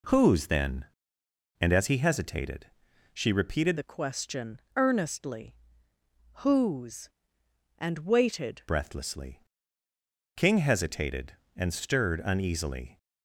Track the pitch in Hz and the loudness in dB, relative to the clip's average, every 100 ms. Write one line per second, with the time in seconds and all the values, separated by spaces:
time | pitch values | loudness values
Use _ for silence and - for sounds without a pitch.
0 | - 262 220 87 - 76 69 65 - _ | 4 6 6 6 2 0 0 -4 -10 _
1 | _ _ _ _ _ _ 87 90 95 131 | _ _ _ _ _ _ 4 4 4 0
2 | 165 160 85 71 69 69 - _ _ _ | 2 0 -4 -6 -6 -10 -14 _ _ _
3 | _ - 117 98 95 147 165 160 - - | _ -2 2 2 0 0 0 -2 -6 -8
4 | 143 - - 139 113 123 _ - 262 240 | -6 -6 -8 -8 -10 -14 _ 0 2 2
5 | 160 - 147 113 110 - _ _ _ _ | -2 -6 -10 -10 -12 -20 _ _ _ _
6 | _ _ _ - 277 277 233 135 120 - | _ _ _ -2 2 2 2 -2 -8 -14
7 | - _ _ _ _ _ _ _ 165 160 | -18 _ _ _ _ _ _ _ -6 -4
8 | 165 240 247 - 123 - - 80 - 71 | 2 4 4 0 -8 -10 -2 -2 -2 -10
9 | - - 67 67 _ _ _ _ _ _ | -10 -10 -12 -16 _ _ _ _ _ _
10 | _ _ _ - 175 214 143 104 85 - | _ _ _ 2 4 4 4 2 0 -4
11 | 73 65 65 - _ - 90 - - 135 | -4 -4 -10 -18 _ -4 -4 -4 -2 0
12 | 101 82 98 95 95 80 80 64 65 _ | 0 -2 -2 -2 -2 -2 -4 -8 -12 _
13 | _ _ | _ _